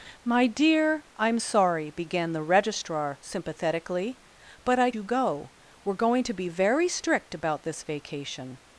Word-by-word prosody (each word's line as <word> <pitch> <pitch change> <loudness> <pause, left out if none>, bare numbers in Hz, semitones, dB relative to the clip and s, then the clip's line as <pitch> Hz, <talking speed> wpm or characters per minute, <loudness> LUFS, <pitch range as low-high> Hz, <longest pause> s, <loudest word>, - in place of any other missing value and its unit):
"My 245 +1 +4
dear, 310 +4 +3
I'm 225 +2 +2
sorry," 180 -9 +2
began 170 +1 -3
the 155 -1 -3
registrar 170 -6 +1
sympathetically, 180 +5 -4 0.4
"but 250 0 +3
I 250 0 +5
you 215 -2 -6
go. 230 - -1 0.3
We're 200 - -1
going 235 +5 +2
to 240 -1 -3
be 185 -3 -5
very 205 - +3
strict 315 - 0
about 155 -4 -3
this 160 -1 -6
vacation. 140 -4 -8
190 Hz, 145 wpm, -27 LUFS, 160-245 Hz, 0.4 s, I